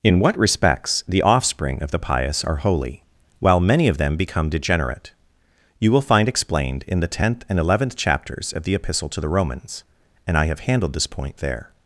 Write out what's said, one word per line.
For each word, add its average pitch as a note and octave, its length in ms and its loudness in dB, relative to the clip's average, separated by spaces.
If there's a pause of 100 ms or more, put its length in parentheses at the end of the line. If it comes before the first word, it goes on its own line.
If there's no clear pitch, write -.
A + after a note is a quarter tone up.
In F2+ 160 6
what A#2+ 160 4
respects - 760 0
the F#2 120 2
offspring D#2 640 0
of D2 80 -6
the E2 80 -2
pious C2+ 460 -2
are D2+ 180 -2
holy, D2+ 380 -2 (380)
while F2+ 200 4
many C3 300 4
of D2 80 0
them D2+ 180 0
become E2 320 -2
degenerate, D2+ 640 -2 (680)
you G#2+ 140 2
will C3+ 100 4
find A2 280 4
explained C2+ 580 -4
in F2+ 140 0
the E2+ 60 0
tenth A#2 420 -2
and F#2+ 100 2
eleventh G#2+ 380 0
chapters - 560 -4
of D#2 100 -8
the F#2+ 120 0
Epistle - 340 -4
to - 100 -8
the D#2 80 -4
Romans; D#2 560 -4 (420)
and E2 120 0
I D#2 80 4
have D#2 160 -4
handled G#2 320 -2
this D#2+ 140 -4
point C#2 320 -10
there. B1 340 -8 (140)